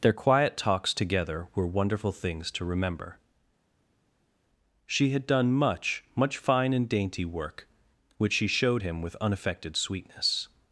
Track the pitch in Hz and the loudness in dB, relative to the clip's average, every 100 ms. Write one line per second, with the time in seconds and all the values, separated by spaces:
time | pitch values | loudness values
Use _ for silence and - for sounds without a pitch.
0 | 113 107 - 135 147 - 110 95 - - | 4 4 4 4 2 0 0 0 0 -2
1 | 92 95 82 80 87 - 90 95 98 104 | 0 0 -2 -6 -6 -2 0 0 0 0
2 | 101 - 92 80 82 - 87 90 92 85 | -2 -4 -6 -6 -8 -6 -4 -2 -2 -4
3 | 62 - _ _ _ _ _ _ _ _ | -10 -16 _ _ _ _ _ _ _ _
4 | _ _ _ _ _ _ _ _ - - | _ _ _ _ _ _ _ _ -6 0
5 | 139 135 131 135 123 131 143 90 - - | 2 0 0 2 4 4 2 0 -4 -8
6 | _ - 135 - - 127 131 127 117 104 | _ 0 0 0 2 2 4 2 2 0
7 | 98 95 87 85 76 - - _ _ _ | 0 -2 -4 -4 -6 -10 -20 _ _ _
8 | _ _ 107 - 107 - 127 120 92 82 | _ _ 0 2 0 2 2 2 -2 -4
9 | 82 - 107 101 95 85 82 78 - 95 | -6 -2 -2 0 -2 -4 -6 -6 -4 -6
10 | - - - - - _ _ | -8 -4 -4 -4 -8 _ _